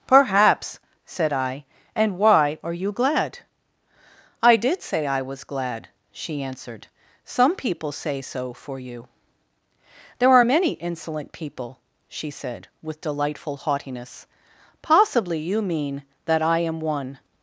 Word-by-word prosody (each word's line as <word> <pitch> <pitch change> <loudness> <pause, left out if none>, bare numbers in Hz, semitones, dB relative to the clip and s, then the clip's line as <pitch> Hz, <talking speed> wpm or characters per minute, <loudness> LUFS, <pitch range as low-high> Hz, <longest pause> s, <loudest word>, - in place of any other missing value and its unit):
Perhaps," 215 -7 +6 0.3
said 160 -4 -1
I. 130 0 -2 0.3
"And 215 -4 +1
why 160 -8 +5
are 170 - -4
you 190 +4 -3
glad?" 260 +8 0 1.0
"I 235 0 +9
did 255 - 0
say 155 - -2
I 135 -1 0
was 135 +1 -8
glad," 130 -5 -5 0.2
she 150 -4 -6
answered. 130 -4 -9 0.4
"Some 255 +8 +3
people 170 - -4
say 140 -1 -4
so 125 -1 -6
for 135 +2 -10
you." 125 -1 -11 1.1
"There 255 +1 +5
are 250 -1 +9
many 300 +8 +3
insolent 165 -3 -7
people," 130 -5 -9 0.3
she 150 - -7
said, 125 -3 -9
with 155 -1 -9
delightful 145 -1 -3
haughtiness. 135 -4 -5 0.5
"Possibly 245 - +4
you 190 +8 -1
mean 145 -7 -3 0.2
that 160 -1 +3
I 165 +1 +3
am 165 -1 -2
one?" 140 -4 -4
155 Hz, 135 wpm, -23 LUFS, 135-200 Hz, 1.1 s, I